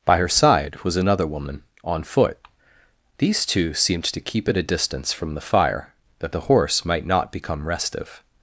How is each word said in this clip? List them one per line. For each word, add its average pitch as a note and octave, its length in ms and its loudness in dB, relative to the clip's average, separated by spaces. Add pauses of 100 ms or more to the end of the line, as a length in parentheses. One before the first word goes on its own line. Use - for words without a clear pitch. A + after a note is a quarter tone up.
By F2 120 6
her F2 120 0
side D2+ 540 4
was F2+ 140 0
another F#2 300 2
woman, C#2+ 340 -8 (220)
on E2 200 -4
foot. - 340 2 (800)
These G#3 260 0
two E2 280 0
seemed E2+ 320 2
to - 160 -6
keep - 260 -4
at E2 100 0
a F2+ 60 0
distance - 480 -4
from D#2 240 -6
the D2 60 -8
fire, D#2 520 0 (280)
that E2 100 -6
the E2 160 -6
horse - 380 2
might E2+ 200 -2
not F2+ 280 0
become D2+ 340 -6
restive. - 560 -6 (200)